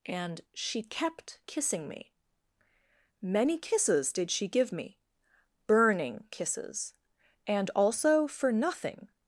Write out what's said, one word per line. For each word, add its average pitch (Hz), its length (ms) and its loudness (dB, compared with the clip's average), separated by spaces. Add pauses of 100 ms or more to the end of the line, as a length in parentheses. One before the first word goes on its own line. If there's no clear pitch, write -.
And 180 360 -6 (120)
she - 300 -6
kept - 600 -6
kissing - 420 -4
me... - 260 -14 (1080)
many 214 360 2
kisses 196 540 2
did 180 200 -2
she - 160 -2
give 247 240 2
me... - 260 -10 (680)
burning 208 640 4
kisses... - 640 -8 (540)
and 202 240 0
also 302 560 4
for 262 260 0
nothing... 254 560 -2 (200)